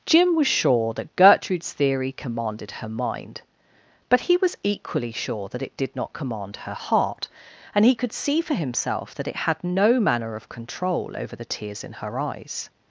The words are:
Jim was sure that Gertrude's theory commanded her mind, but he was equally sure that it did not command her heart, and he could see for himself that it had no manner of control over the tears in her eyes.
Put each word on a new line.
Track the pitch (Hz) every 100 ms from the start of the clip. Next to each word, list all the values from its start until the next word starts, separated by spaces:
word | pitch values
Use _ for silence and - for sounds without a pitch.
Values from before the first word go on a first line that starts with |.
Jim | - 320 359
was | 320 285
sure | - 151 120 113
that | 113 -
Gertrude's | - 190 185 - 180 -
theory | - 139 135 131
commanded | - 131 117 113 107 104
her | - 113
mind, | 113 120 107 104 - _ _ _ _ _ _ _
but | 247
he | - 359
was | 359 -
equally | - - - 139 117
sure | - - 110 98
that | 123
it | - -
did | 131
not | 135 113
command | - 135 110 98 -
her | -
heart, | 101 - 214 101 - - - - - -
and | 208
he | 220
could | 247 240
see | - - 302
for | -
himself | 233 139 120 131 104 104
that | - 131
it |
had | - - 160
no | 180 180 208 254
manner | 180 120 113
of | 110 -
control | - 117 - 185 151 -
over | - 113
the | -
tears | 117 - 104 104
in | 107
her | 110 107 120
eyes. | 143 - - - - _ _